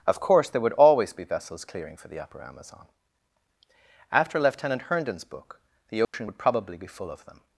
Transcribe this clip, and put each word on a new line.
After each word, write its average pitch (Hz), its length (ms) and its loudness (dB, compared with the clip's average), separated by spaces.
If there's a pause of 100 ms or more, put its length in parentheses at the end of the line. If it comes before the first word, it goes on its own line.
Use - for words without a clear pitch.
Of 160 120 0
course 165 300 4
there 123 120 -4
would 113 120 0
always 143 400 6
be 92 100 -14
vessels - 420 -8
clearing 78 320 -12
for - 100 -20
the 78 120 -12
upper 73 220 -16
Amazon. - 440 -20 (1300)
After 156 280 2
Lieutenant 135 440 0
Herndon's 131 400 -4
book - 360 -18 (300)
the 110 120 -2
ocean 113 260 -2
would 101 120 -12
probably 104 400 -2
be 92 100 -14
full 90 240 -12
of - 140 -16
them. 85 160 -20 (160)